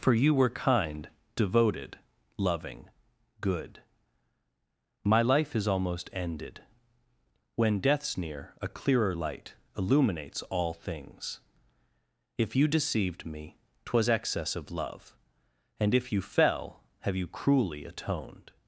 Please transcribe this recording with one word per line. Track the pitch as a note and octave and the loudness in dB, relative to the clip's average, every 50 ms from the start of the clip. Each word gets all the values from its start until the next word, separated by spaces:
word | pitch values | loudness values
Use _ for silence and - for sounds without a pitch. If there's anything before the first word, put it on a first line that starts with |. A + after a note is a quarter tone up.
For | - C3+ A#2+ | 4 4 4
you | A2+ C3 D3+ D3+ | 4 4 4 4
were | C3+ C3 A#2 | 4 4 2
kind, | - - - C#3 B2+ A2 E2+ D#2 D2+ D2+ D2+ - _ _ _ _ _ | 2 0 0 2 2 2 2 -2 -6 -8 -10 -12 _ _ _ _ _
devoted, | - A2 F#2 G2 A#2 A#2 A2 F2 D2+ C2+ A1 - - _ _ _ _ _ _ _ | 0 0 4 4 4 4 4 0 -2 -10 -12 -16 -20 _ _ _ _ _ _ _
loving, | - G2 F#2 F2 E2 D#2+ C#2+ A#1 A#1 - - _ _ _ _ _ _ _ _ _ _ | -2 0 0 0 -2 -6 -10 -12 -14 -18 -20 _ _ _ _ _ _ _ _ _ _
good. | G2+ G2 F2+ E2 C#2+ A#1 - - _ _ _ _ _ _ _ _ _ _ _ _ _ _ _ _ _ _ _ _ _ _ _ _ _ | -2 -2 -2 -2 -4 -10 -16 -20 _ _ _ _ _ _ _ _ _ _ _ _ _ _ _ _ _ _ _ _ _ _ _ _ _
My | G#2 G#2+ A2+ | 4 4 4
life | A#2 A#2+ C3 D3+ D#3 - - | 6 4 2 2 2 0 -2
is | A2+ F#2+ | -2 0
almost | G#2 G2 F#2 F#2 F2+ F2 E2+ - - | 2 0 0 0 -2 -4 -4 -8 -8
ended. | - F#2 F2+ E2+ E2 D2 D2+ C2 - - - _ _ _ _ _ _ _ _ _ _ _ _ _ _ _ _ _ _ | -8 -6 -6 -4 -6 -6 -8 -10 -12 -16 -20 _ _ _ _ _ _ _ _ _ _ _ _ _ _ _ _ _ _
When | - A#2 A2 G#2+ G2 | 2 2 2 2 2
death's | F#2+ C3 D3 C#3+ - - - | 2 2 0 2 -2 -6 -4
near | G2+ F2 D#2 D2 C#2+ C#2+ - - _ - | -4 -4 -4 -6 -8 -10 -14 -10 _ -8
A | |
clearer | G2 - - - C#3+ C3 B2 A2 G2 F2 | -8 -8 -4 0 2 2 4 2 2 0
light | E2 D#2+ D2+ C#2 - - - - _ _ _ _ | -2 -4 -4 -6 -8 -14 -20 -20 _ _ _ _
illuminates | - F#2 G2 C3 D3+ C#3 G#2+ F2 D#2+ D2 C#2 - - - | -4 0 2 4 4 4 2 0 -4 -8 -10 -12 -12 -8
all | - - F2+ F2 E2 E2 | -4 -2 -2 -2 -2 -4
things. | - - - E2+ D2+ C#2 - - - - - - - _ _ _ _ _ _ _ _ _ _ _ _ _ _ _ _ _ _ _ | -6 -6 -6 -6 -6 -10 -14 -16 -14 -12 -12 -12 -14 _ _ _ _ _ _ _ _ _ _ _ _ _ _ _ _ _ _ _
If | - A2+ G#2 - | -2 -2 0 2
you | C3 D3 D3+ | 2 2 4
deceived | C#3+ D#3+ - - - A2+ G2 F#2 E2+ - - | 2 0 0 0 0 0 0 0 -2 -6 -10
me, | E2 D#2 D2+ D#2 D#2 - _ _ _ _ _ _ | -8 -8 -8 -10 -12 -16 _ _ _ _ _ _
'twas | - - A#2 G#2+ | 0 2 2 4
excess | A#2+ A2+ G#2+ - - - F#2 D#2+ - - | 4 2 0 0 -4 -4 -4 -4 -4 -6
of | E2+ D#2+ - | -8 -8 -6
love; | F2+ E2 D2+ B1+ - - - - _ _ _ _ _ _ _ _ _ _ _ _ _ _ | -6 -6 -6 -6 -8 -14 -20 -20 _ _ _ _ _ _ _ _ _ _ _ _ _ _
And | G#2+ G#2 A2 | 2 2 2
if | B2+ B2 - G#2+ | 2 0 2 -2
you | G2 | -2
fell, | F#2 - - - D#3+ B2 D#2+ C#2 C2+ C2+ - - _ _ _ _ | -2 0 2 4 4 4 2 -2 -8 -10 -14 -18 _ _ _ _
have | - A2 F#2 | -4 -2 -2
you | F#2 F2+ | -2 -4
cruelly | - - - - C#3 C#3+ C3+ A2 F2 D2+ D2+ D2 | -4 -6 -2 2 2 4 4 2 0 -4 -8 -10
atoned? | D2 - - - - F#2 D#2+ C2+ A#1 - - - - _ _ _ | -10 -12 -8 -4 -4 -4 -4 -4 -10 -14 -18 -20 -20 _ _ _